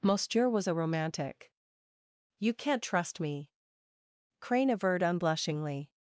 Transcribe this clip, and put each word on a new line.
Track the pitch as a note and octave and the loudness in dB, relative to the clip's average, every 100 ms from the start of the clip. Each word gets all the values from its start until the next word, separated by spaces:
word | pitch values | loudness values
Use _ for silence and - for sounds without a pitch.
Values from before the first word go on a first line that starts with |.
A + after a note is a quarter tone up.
"Monsieur | G3 G3+ - A3+ B3 | 4 2 2 2 2
was | G#3+ F#3+ | 2 0
a | |
romantic." | E3 D#3+ D#3+ D#3+ - C3+ - - _ _ _ _ _ _ _ _ _ | 0 0 0 -2 -4 -6 -8 -20 _ _ _ _ _ _ _ _ _
"You | G#3+ | -2
can't | A#3 D4 C4 | -2 -2 -2
trust | - F#3 E3+ - | 0 -2 -2 -6
me," | D#3 C#3+ C#3+ _ _ _ _ _ _ _ _ _ | -6 -6 -10 _ _ _ _ _ _ _ _ _
Crane | - B3 C4+ | -2 2 2
averred | A3 F#3+ F3+ | 2 2 2
unblushingly. | F3 F3 E3 D#3+ - D3+ D3+ C#3 C#3+ _ _ | 2 2 0 0 -2 -2 -4 -6 -10 _ _